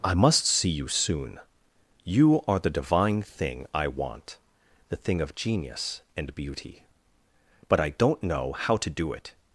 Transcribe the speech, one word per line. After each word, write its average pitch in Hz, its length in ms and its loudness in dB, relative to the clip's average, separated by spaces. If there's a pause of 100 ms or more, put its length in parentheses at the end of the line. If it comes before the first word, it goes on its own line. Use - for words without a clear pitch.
I 90 120 2
must 127 320 4
see - 220 0
you 73 180 -2
soon. 69 520 -4 (640)
You 151 440 6
are 98 100 4
the 92 140 0
divine 98 500 2
thing 65 540 -6
I 76 120 -2
want, 65 520 -8 (500)
the - 80 -6
thing 90 240 -2
of 76 140 -4
genius 82 680 -6 (160)
and 71 180 -8
beauty; - 520 -12 (800)
but - 120 4
I 76 100 0
don't 127 320 2
know 69 300 -2
how - 260 0
to - 100 -4
do 80 240 -4
it. - 220 -12 (200)